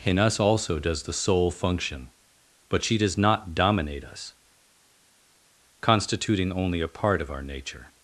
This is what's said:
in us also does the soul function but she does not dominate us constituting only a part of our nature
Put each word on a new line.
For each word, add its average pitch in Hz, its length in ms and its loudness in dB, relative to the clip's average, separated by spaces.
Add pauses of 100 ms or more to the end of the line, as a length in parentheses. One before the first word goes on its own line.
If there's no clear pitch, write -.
in 92 140 4
us 104 220 2
also 104 400 2
does 80 240 -2
the - 100 -8
soul 90 380 2
function 80 580 -4 (600)
but - 140 0
she 113 140 0
does 104 200 0
not 104 360 2
dominate 78 500 0
us - 300 -16 (1500)
constituting 98 720 2
only 90 300 0
a 80 60 0
part 98 340 0
of 71 80 -6
our 69 140 -8
nature 67 480 -12 (120)